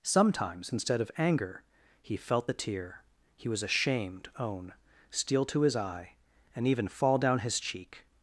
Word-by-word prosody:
Sometimes 105 - +3
instead 120 0 +1
of 115 - -3
anger, 160 - +1 0.4
he - - -5
felt 120 0 -1
the - - 0
tear, 95 -4 -6 0.3
he - - -7
was 110 -2 -1
ashamed 100 -4 +1
own, 95 -6 -6 0.4
steal 135 0 +2
to 150 0 +1
his 145 -4 +5
eye, 90 -4 -5 0.4
and 120 - -2
even 120 -8 +2
fall 135 +5 +3
down 130 -1 +4
his 120 -3 0
cheek. 90 -6 -8
120 Hz, 160 wpm, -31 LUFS, 95-135 Hz, 0.4 s, his